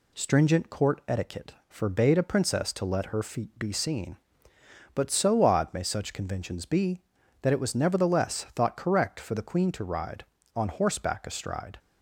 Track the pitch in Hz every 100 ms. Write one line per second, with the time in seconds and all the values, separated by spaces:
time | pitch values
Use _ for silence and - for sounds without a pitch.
0 | _ - - 139 151 160 - - 143 147
1 | - 117 - - - _ _ - 104 92
2 | 123 165 175 202 - 95 98 - 95 95
3 | - 110 - - 104 - 110 101 - 139
4 | 87 85 _ _ _ _ - - - -
5 | 135 - 196 226 151 87 85 90 92 107
6 | 98 - 95 95 - 90 - 170 190 180
7 | _ _ _ _ 131 139 - 117 165 185
8 | 180 175 - - - - 117 - 175 190
9 | 113 - - 110 - 175 185 - 90 85
10 | 85 - - _ _ 117 104 - 202 -
11 | 87 - - - - 50 - - _ _